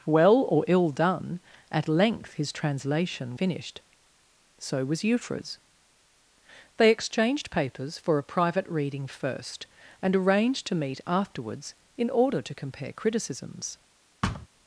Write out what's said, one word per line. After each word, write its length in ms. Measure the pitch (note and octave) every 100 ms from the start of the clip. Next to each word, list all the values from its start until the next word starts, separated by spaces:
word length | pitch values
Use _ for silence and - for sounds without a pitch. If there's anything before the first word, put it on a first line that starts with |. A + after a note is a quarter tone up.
Well 320 | - D#3+ F3 B3+ -
or 160 | D3+ -
ill 220 | F3+ E3+
done, 520 | C3 E3+ F3+ C3+ F3 _ - _
at 160 | D#3 D3
length 460 | D#3 A3 G#3 -
his 180 | - D3
translation 840 | - D3+ C#3 C#3 D3+ F3 - B2+
finished. 480 | B2 F#3+ - - - _ _ _ _ _ _ _ _
So 260 | - C#3 C3
was 160 | D#3+
Euphra's. 560 | G#3 A#3+ - - - - _ _ _ _ _ _ _ _ _ - - -
They 120 | A3
exchanged 600 | A3+ - - A3+ C#4+ -
papers 480 | F3+ C3+ - C3+ -
for 200 | - D3
a 60 |
private 420 | - - E3+ F3+ F#3
reading 420 | E3 C#3+ C#3 C3+
first; 580 | - C#3 - - - - - - -
and 160 | F#3+ F#3+
arranged 500 | F#3 G3 A#3 C4 -
to 60 |
meet 280 | F3 C#3 C3 -
afterwards, 680 | F3+ G3+ - A2 A2 - - _ -
in 100 | A#3+
order 320 | - C4 F#3+
to 140 | -
compare 400 | D3+ C#3 - B2+
criticisms. 840 | - A3 A3 - - - - - - _ _ _ _ - - - _